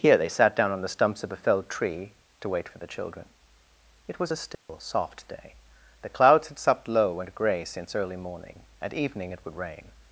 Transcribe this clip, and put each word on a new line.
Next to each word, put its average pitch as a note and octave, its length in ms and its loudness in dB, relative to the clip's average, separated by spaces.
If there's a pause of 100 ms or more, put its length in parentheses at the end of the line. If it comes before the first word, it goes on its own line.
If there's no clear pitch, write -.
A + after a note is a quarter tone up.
Here C#3 160 8
they E2 120 0
sat G#2+ 260 4
down G#2 160 2
on F#2+ 100 -4
the F#2+ 60 -4
stumps G#2+ 360 0
of G2 80 -10
a G2 40 -6
felled G2 340 0
tree F#2+ 440 -6 (260)
to G#2 100 -6
wait F2 180 -4
for - 120 -20
the F2 80 -14
children. F2+ 400 -10 (800)
It - 120 -12
was E3 140 -2
a D#3+ 60 -4
still, - 420 -14
soft - 480 -6
day. - 280 -18 (480)
The - 60 -12
clouds D3 380 6
had - 100 -16
supped - 300 0
low G#2+ 320 2
and F2+ 160 -12
grey F#2+ 300 0
since F2 320 -10
early F#2 180 -4
morning; F2+ 480 -12 (180)
at G2 120 -8
evening G2+ 400 -6
it F2+ 120 -14
would D#2+ 120 -12
rain. E2 340 -12 (220)